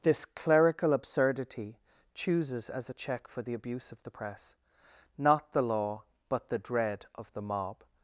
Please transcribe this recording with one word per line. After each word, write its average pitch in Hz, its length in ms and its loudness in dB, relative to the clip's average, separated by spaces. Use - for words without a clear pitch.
This - 220 4
clerical 160 680 4
absurdity 131 840 -2
chooses 139 560 -2
as 127 200 -8
a 131 40 -10
check - 360 -8
for - 140 -8
the 120 120 -4
abuse 120 380 -6
of - 120 -20
the 113 80 -14
press, - 480 -10
not 147 360 4
the 147 80 4
law 107 420 -2
but - 220 -2
the 117 100 -2
dread 110 460 -2
of - 180 -14
the 107 80 -8
mob. 98 440 -6